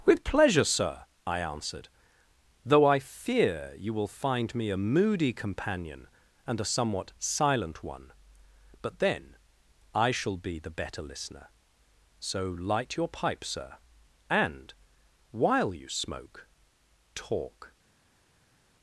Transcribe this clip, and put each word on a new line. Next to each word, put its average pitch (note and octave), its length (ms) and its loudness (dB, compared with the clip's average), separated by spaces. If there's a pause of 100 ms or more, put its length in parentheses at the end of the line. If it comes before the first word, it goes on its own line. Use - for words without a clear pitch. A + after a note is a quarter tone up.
"With - 200 6
pleasure, C4+ 400 6
sir!" D#2 420 0 (220)
I F2 120 0
answered, D2+ 500 -6 (760)
"though D3 200 8
I C#3+ 140 6
fear G2 760 0
you A2 160 -4
will G#2+ 140 0
find B2 480 -2
me A2+ 140 -2
a F#2+ 80 0
moody D3+ 560 2
companion, F2+ 760 -8 (400)
and A#2+ 140 -2
a G2 100 -2
somewhat G#2+ 480 -2
silent B2 640 0
one; C2 300 -12 (720)
but - 160 -8
then, D2+ 380 -2 (580)
I A2+ 160 4
shall G#2 260 -2
be F2 220 -6
the D#2+ 180 -10
better - 240 -6
listener, C#2+ 480 -12 (680)
so F#2+ 320 -4
light G2+ 460 -2
your E3 120 0
pipe, - 340 -4
sir, - 360 -10 (500)
and, F#2 460 0 (560)
while D#3+ 420 2
you C#2 160 -12
smoke, - 580 -10 (680)
talk." - 580 -6 (1120)